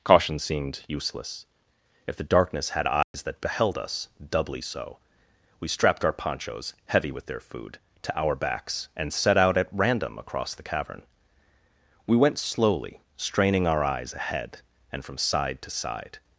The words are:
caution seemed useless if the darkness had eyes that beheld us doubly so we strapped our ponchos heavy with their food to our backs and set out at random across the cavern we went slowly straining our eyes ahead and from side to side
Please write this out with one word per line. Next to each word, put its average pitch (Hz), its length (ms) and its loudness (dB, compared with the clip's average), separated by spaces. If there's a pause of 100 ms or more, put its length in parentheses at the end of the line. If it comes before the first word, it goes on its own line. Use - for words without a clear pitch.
caution 80 360 6
seemed 71 480 -4
useless - 580 -8 (600)
if - 80 -6
the - 80 -8
darkness 87 460 4
had 78 180 -2
eyes 73 340 0
that - 180 -8
beheld - 380 0
us - 300 -8 (240)
doubly 71 300 -2
so - 360 -10 (640)
we 82 80 -6
strapped - 360 2
our 80 100 4
ponchos - 600 -6 (140)
heavy 78 240 2
with 67 160 -10
their 62 160 -8
food - 380 -14 (240)
to - 140 -6
our 78 160 2
backs 67 640 -6
and 73 160 -4
set 101 260 2
out 92 200 6
at 92 160 2
random 98 440 0
across - 380 -6
the - 80 -18
cavern - 380 -6 (1040)
we 117 80 6
went 139 240 4
slowly 87 600 0 (160)
straining 98 500 2
our 78 160 2
eyes 64 300 -2
ahead - 460 -8 (300)
and 76 140 -10
from 67 140 -12
side 69 460 -2
to - 60 -16
side - 500 -10 (200)